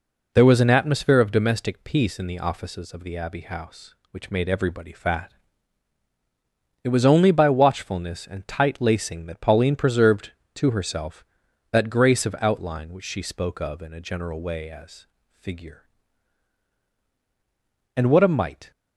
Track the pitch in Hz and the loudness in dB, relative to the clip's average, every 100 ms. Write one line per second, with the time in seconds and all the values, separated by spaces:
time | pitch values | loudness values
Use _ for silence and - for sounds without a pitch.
0 | _ _ _ - 127 123 120 127 151 143 | _ _ _ 6 6 6 6 4 2 -2
1 | - 131 107 107 110 113 - - - 156 | 2 4 4 0 0 -2 -6 -10 -4 -2
2 | 104 - 90 87 85 87 90 - 85 85 | -2 -4 -10 -6 -6 -6 -12 -12 -14 -14
3 | 87 85 85 87 - 85 80 - - _ | -10 -8 -8 -10 -12 -14 -14 -20 -20 _
4 | _ 92 - 95 90 95 92 90 85 - | _ -16 -8 -4 -2 -2 -2 -4 -16 -6
5 | 87 85 - _ _ _ _ _ _ _ | -4 -4 -6 _ _ _ _ _ _ _
6 | _ _ _ _ _ _ _ _ 127 123 | _ _ _ _ _ _ _ _ -2 2
7 | 131 160 190 160 151 127 139 - - 90 | 4 6 4 4 2 4 2 2 -8 -8
8 | 87 87 - 95 - - 143 - 117 110 | -6 -12 -14 -16 -12 -2 -2 2 0 0
9 | - 82 82 92 - 110 127 143 139 117 | -2 -12 -14 -4 2 2 2 0 0 4
10 | 110 101 - _ _ - 143 110 90 80 | 4 4 -4 _ _ -2 -2 -2 -6 -8
11 | 78 - _ _ _ _ _ 113 110 120 | -10 -14 _ _ _ _ _ -2 0 2
12 | 127 127 110 98 107 107 87 80 78 92 | 4 4 -2 -2 -2 -2 -6 -10 -12 -14
13 | - 101 - - 87 - 76 80 82 82 | -10 -10 -10 -6 -6 -4 -10 -10 -14 -14
14 | 82 90 85 80 85 82 78 78 76 - | -10 -8 -8 -8 -8 -8 -10 -16 -20 -20
15 | _ _ _ _ - 85 82 - _ _ | _ _ _ _ -12 -12 -14 -20 _ _
16 | _ _ _ _ _ _ _ _ _ _ | _ _ _ _ _ _ _ _ _ _
17 | _ _ _ _ _ _ _ _ _ - | _ _ _ _ _ _ _ _ _ -2
18 | 123 156 190 139 80 - - _ _ | 4 4 4 2 -4 -8 -20 _ _